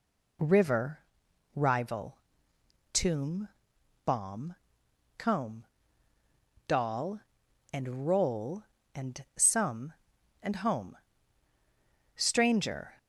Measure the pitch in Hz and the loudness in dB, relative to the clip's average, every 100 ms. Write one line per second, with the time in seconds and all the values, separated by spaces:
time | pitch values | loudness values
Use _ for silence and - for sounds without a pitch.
0 | _ _ _ _ 151 196 165 117 131 156 | _ _ _ _ 4 6 6 2 0 -8
1 | _ _ _ _ _ 147 143 123 120 110 | _ _ _ _ _ 2 4 4 0 -6
2 | - - _ _ _ _ _ _ _ - | -8 -14 _ _ _ _ _ _ _ 0
3 | 185 151 139 180 208 _ _ _ _ _ | 0 0 -2 -4 -8 _ _ _ _ _
4 | - 123 95 101 156 175 _ _ _ _ | -2 -2 -2 -8 -10 -14 _ _ _ _
5 | _ - - 196 117 113 - _ _ _ | _ -4 0 0 -2 -10 -18 _ _ _
6 | _ _ _ _ _ _ - 143 117 113 | _ _ _ _ _ _ -2 0 0 -2
7 | 165 208 _ _ _ _ _ 143 127 127 | -4 -8 _ _ _ _ _ -6 -6 -4
8 | 143 190 160 110 113 196 - _ _ 139 | 0 2 2 0 -6 -8 -12 _ _ -10
9 | 131 127 - - - 226 185 113 143 - | -10 -10 -16 2 2 4 0 -2 -10 -14
10 | _ _ _ _ 202 202 220 147 90 - | _ _ _ _ -6 -2 0 0 -4 -16
11 | _ _ _ _ _ _ _ _ _ _ | _ _ _ _ _ _ _ _ _ _
12 | _ - - - 233 226 123 78 - - | _ -4 0 2 4 2 0 -8 -12 -18